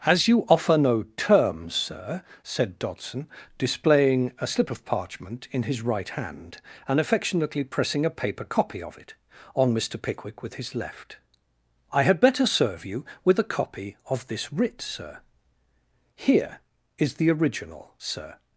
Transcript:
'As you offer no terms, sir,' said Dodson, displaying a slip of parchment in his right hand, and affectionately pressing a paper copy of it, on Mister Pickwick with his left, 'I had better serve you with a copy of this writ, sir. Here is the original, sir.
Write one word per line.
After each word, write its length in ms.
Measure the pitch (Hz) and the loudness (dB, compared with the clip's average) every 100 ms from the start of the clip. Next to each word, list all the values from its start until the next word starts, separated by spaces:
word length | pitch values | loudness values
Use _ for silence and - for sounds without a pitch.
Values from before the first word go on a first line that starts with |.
'As 240 | - 175 - | 4 4 4
you 180 | 233 - | 4 6
offer 300 | 165 - 156 | 4 6 6
no 240 | 139 113 98 | 6 4 -2
terms, 600 | - - 202 110 80 85 | -8 4 6 6 -2 -6
sir,' 480 | - - - 95 180 - - | -6 -6 -10 -8 -10 -10 -20
said 380 | - - 113 90 | -10 -4 -4 -2
Dodson, 480 | 104 87 - 123 156 - - - | -8 -8 -12 -12 -12 -18 -20 -6
displaying 760 | 131 - 160 147 139 131 127 - | -4 0 4 6 6 4 0 -4
a 80 | 127 | -4
slip 240 | - 196 | -2 -2
of 120 | 113 | -4
parchment 640 | - 107 90 - - 123 - | -2 -4 -4 -12 -12 -12 -6
in 120 | 131 | -4
his 200 | 110 127 | -2 -2
right 260 | 117 107 92 | -2 -2 -4
hand, 540 | - 95 - 87 - - - - | -8 -8 -10 -16 -20 -20 -16 -2
and 140 | 139 | 0
affectionately 640 | - 220 - 175 151 147 | 2 0 0 -2 -2 -4
pressing 400 | 131 - 123 143 | -4 -2 -2 0
a 120 | 156 - | -2 -2
paper 280 | 104 98 | -6 -6
copy 360 | 110 - - 98 | -2 -2 -2 -6
of 160 | 80 - | -12 -14
it, 180 | - - _ - - - | -20 -20 _ -20 -6 2
on 160 | 127 | 2
Mister 240 | 113 - 113 | 2 -2 -6
Pickwick 440 | - 101 104 - | -6 -8 -10 -12
with 140 | 113 | -12
his 180 | - 127 | -10 -8
left, 440 | 120 80 - - - _ _ _ _ _ _ _ | -8 -8 -12 -20 -20 _ _ _ _ _ _ _
'I 120 | 143 | 2
had 180 | 135 180 | 4 6
better 260 | 254 262 254 | 4 4 0
serve 400 | - 123 87 98 | 2 0 -2 -8
you 200 | 104 - - | -8 -10 -2
with 160 | 180 185 | 2 2
a 140 | 220 | 0
copy 440 | - 135 - 101 - - | -4 -4 -6 -12 -12 -6
of 220 | 127 - | -6 -4
this 260 | 110 - | -8 -6
writ, 280 | 143 240 - | -2 -2 -4
sir. 400 | - - 78 - _ _ _ _ _ _ _ _ _ _ | -14 -12 -12 -16 _ _ _ _ _ _ _ _ _ _
Here 440 | - 233 78 - _ _ _ - | 4 4 2 -12 _ _ _ -2
is 160 | 147 - | -2 2
the 160 | 160 | 2
original, 640 | 156 156 - 82 80 - _ | 4 0 0 -12 -16 -20 _
sir. 400 | - - 76 - _ | -10 -10 -12 -16 _